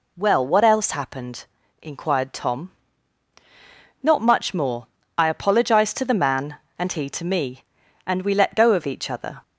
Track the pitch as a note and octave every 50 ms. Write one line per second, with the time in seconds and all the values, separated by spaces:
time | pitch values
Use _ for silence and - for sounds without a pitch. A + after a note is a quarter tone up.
0 | _ _ _ E3+ F#3+ G#3+ F#3 C#3 B2+ C3+ D#3+ G3+ A3+ A3 A3 A3 G#3 - - D3
1 | C3+ _ - C3+ B2 B2 B2 - - _ _ _ _ _ _ _ - D#3 C#3+ -
2 | - D#3+ C#3+ C3 C3 C3 - - - C3 B2 B2+ E3+ F#3 _ _ _ _ _ _
3 | _ _ _ _ _ _ _ _ _ _ _ - - - - - - _ _ _
4 | - D4 D#4+ - A3 A#3 A#3 - - - - F3+ C#3+ C3 A#2+ A#2+ A#2 _ _ _
5 | _ _ _ - D#3+ D#3+ D#3 _ - G3 G3 A3+ A#3 - A#3 G#3+ G#3+ G#3 - -
6 | C4 A3+ B3 F#3+ D3 C3+ C3+ C3+ C#3 D3 D3 - _ _ _ - F3+ F#3 - E3+
7 | C#3+ C#3 - - E3 F3 F#3+ F#3 C#3+ B2+ B2+ - _ _ _ _ _ _ _ _
8 | _ - F#3 F#3 F3+ G3+ G3 G3+ G3 - - - A3+ A#3+ G#3 - - C#3+ C3 -
9 | - - C3 - - - - C3 _ _ _